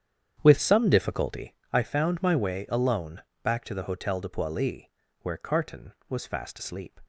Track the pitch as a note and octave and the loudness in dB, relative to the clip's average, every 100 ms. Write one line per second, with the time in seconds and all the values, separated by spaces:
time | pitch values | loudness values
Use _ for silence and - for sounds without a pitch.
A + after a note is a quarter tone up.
0 | _ _ _ _ D3+ C#3 - G#3+ A#3 G#2 | _ _ _ _ 8 8 6 4 6 4
1 | - - C#2+ A#1+ A1 _ _ B2+ A#2 D3 | 4 -2 -4 -4 -12 _ _ -2 0 -2
2 | D#3+ F3 F#3 D#3+ G2 F#2 G2+ A#2+ B2+ G#2 | -2 0 0 2 0 -4 -4 -2 0 -2
3 | D#2+ E2 - _ A2 A#2 - F#2+ F#2 F#2 | -4 -12 -18 _ -4 -4 -4 -8 -6 -6
4 | - F#2 F#2 - D#2+ E2+ C3 E2 _ _ | -4 -4 -4 -4 -4 -2 -4 -4 _ _
5 | _ _ F2+ E2+ - D#3+ D#3 - - _ | _ _ -8 -8 -4 -4 -4 -12 -18 _
6 | _ B2+ - C#2 A#1 - - F2+ F2+ - | _ -8 -6 -8 -8 -14 -10 -10 -12 -16